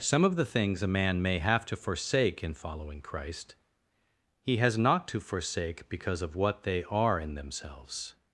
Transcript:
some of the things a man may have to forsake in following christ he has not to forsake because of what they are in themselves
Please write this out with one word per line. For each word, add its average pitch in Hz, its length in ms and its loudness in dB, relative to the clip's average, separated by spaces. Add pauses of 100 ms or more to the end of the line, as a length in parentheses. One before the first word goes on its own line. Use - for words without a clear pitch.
some 156 240 4
of 185 100 2
the 151 120 0
things 98 360 0
a 101 60 2
man 95 320 4
may 90 200 2
have 110 260 4
to - 100 -4
forsake 104 680 0
in 80 120 -4
following 76 480 -10
christ - 520 -10 (840)
he 127 160 0
has 110 220 4
not 147 300 4
to 113 120 -4
forsake 85 720 -4
because 90 320 -4
of 80 120 -6
what 101 280 0
they 92 220 -2
are 107 360 2
in 76 140 -6
themselves 69 800 -12 (200)